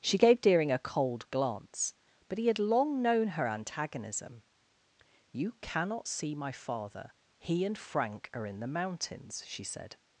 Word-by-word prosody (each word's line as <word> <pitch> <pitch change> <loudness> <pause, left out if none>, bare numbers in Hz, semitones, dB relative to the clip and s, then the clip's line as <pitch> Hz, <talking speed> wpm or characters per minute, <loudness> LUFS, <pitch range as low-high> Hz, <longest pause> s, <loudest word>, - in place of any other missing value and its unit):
She 195 - +4
gave 235 +2 +9
Deering 170 -8 +7
a 130 - +3
cold 125 -4 -2
glance, 130 -6 -1 0.3
but 190 - -5
he 230 +1 0
had 225 -2 +4
long 255 +6 +3
known 230 -2 +4
her 165 -8 -1
antagonism. 115 0 -5 0.9
"You 220 - -3
cannot 190 +8 -2
see 150 -2 -3
my 140 -2 -5
father. 110 -5 -8 0.3
He 175 +1 0
and 210 +2 -3
Frank 115 - -3
are 120 -4 -5
in 100 -1 -9
the 115 - -6
mountains," 175 +4 -4
she - - -8
said. - - -8
155 Hz, 160 wpm, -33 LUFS, -, 0.9 s, gave